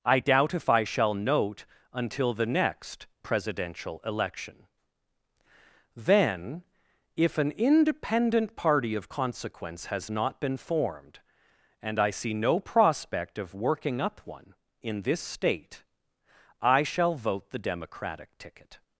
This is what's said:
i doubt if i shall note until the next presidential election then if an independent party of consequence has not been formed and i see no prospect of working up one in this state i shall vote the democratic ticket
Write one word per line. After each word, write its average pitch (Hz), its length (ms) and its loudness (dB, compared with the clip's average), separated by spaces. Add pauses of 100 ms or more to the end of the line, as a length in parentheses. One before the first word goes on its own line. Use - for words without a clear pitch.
i 131 160 4
doubt 135 380 4
if 156 160 -2
i 113 140 4
shall 107 300 0
note 104 520 -2 (260)
until 123 420 -2
the 110 120 0
next 127 600 -4 (160)
presidential 90 840 -4
election - 640 -6 (1300)
then 117 680 2 (520)
if 165 220 2
an 147 140 2
independent 233 1040 2
party 131 380 2
of 101 160 -4
consequence 107 760 -6
has 98 240 -6
not 110 300 -2
been 131 180 -2
formed 95 600 -4 (600)
and 107 180 -2
i 104 120 4
see 107 240 -4
no 120 260 2
prospect 151 760 0
of 92 160 -8
working 127 460 -2
up 185 240 -6
one 78 300 -14 (280)
in 107 200 -4
this 139 180 -2
state - 640 -6 (760)
i 127 220 6
shall 170 320 0
vote 107 360 -4
the 127 80 -8
democratic 87 800 -6
ticket - 400 -20 (220)